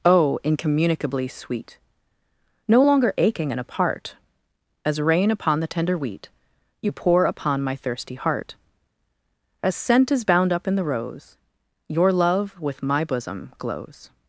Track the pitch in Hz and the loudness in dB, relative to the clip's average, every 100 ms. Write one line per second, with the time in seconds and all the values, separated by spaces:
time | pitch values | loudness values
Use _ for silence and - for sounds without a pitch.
0 | 175 180 147 135 156 156 156 151 165 160 | 6 4 4 0 -2 0 0 0 0 0
1 | 135 135 131 - - 120 - - _ _ | -4 -4 -6 -10 -10 -10 -10 -20 _ _
2 | _ _ _ _ _ _ - 233 277 285 | _ _ _ _ _ _ 2 4 6 4
3 | 247 - 185 226 151 120 123 - 180 - | 2 2 0 0 -4 -4 -6 -2 -2 -2
4 | - - _ _ _ _ _ _ 151 151 | -10 -20 _ _ _ _ _ _ -4 0
5 | 151 165 202 220 - 151 160 170 170 175 | 2 2 2 0 0 0 -2 -2 -2 -2
6 | 135 95 - _ _ _ _ _ 208 - | -4 -8 -18 _ _ _ _ _ -6 -2
7 | 180 175 175 - 151 135 135 135 131 123 | 2 4 2 0 -4 -2 -2 -4 -6 -8
8 | - 131 165 135 - - _ _ _ _ | -10 -4 -2 -2 -6 -18 _ _ _ _
9 | _ _ _ _ _ _ 185 - - 240 | _ _ _ _ _ _ -4 -4 2 2
10 | 262 269 208 175 185 175 - 196 160 123 | 4 0 2 2 2 0 -2 -2 -2 -4
11 | 117 147 - _ _ _ _ _ _ 156 | -6 -10 -18 _ _ _ _ _ _ 0
12 | 185 185 175 190 202 180 151 139 135 143 | 2 2 2 0 -4 -6 -6 -4 -2 0
13 | 156 123 104 95 127 - 120 76 - - | 0 -4 -4 -10 -12 -10 -8 -8 -10 -18
14 | - _ | -20 _